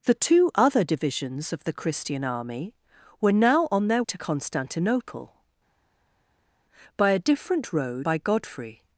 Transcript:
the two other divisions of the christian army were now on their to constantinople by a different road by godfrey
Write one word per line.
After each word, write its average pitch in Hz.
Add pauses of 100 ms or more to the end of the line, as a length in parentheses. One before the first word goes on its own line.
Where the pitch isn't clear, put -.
the 240
two 349
other 247
divisions 143
of 156
the 120
christian -
army 123 (480)
were 202
now 269
on 202
their 226
to 220
constantinople 165 (1600)
by 202
a 190
different 294
road 131
by 160
godfrey 151 (140)